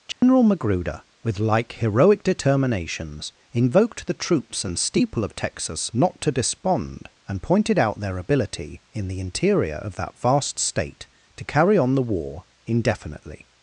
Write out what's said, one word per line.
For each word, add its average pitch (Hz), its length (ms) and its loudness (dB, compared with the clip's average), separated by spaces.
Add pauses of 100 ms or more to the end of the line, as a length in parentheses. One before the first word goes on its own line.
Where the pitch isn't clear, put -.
General 254 360 4
Magruder, 95 600 2 (200)
with 101 160 -4
like 110 340 0
heroic 127 500 4
determinations, 110 1080 -2 (200)
invoked 131 560 2
the 180 60 -4
troops - 520 -2
and 90 120 -4
steeple - 460 0
of 92 120 -6
Texas - 580 -8
not 156 280 0
to 156 100 0
despond, 120 760 -4 (200)
and 98 160 -6
pointed 208 340 2
out 113 220 0
their 95 180 -4
ability 92 640 -4 (120)
in 101 140 -6
the 92 120 -6
interior 95 560 -2
of 95 220 -10
that - 200 -8
vast 131 420 0
State - 480 -6 (300)
to - 80 -12
carry 180 320 4
on 131 180 2
the 135 80 2
war 82 420 -4 (200)
indefinitely. 101 840 -4 (140)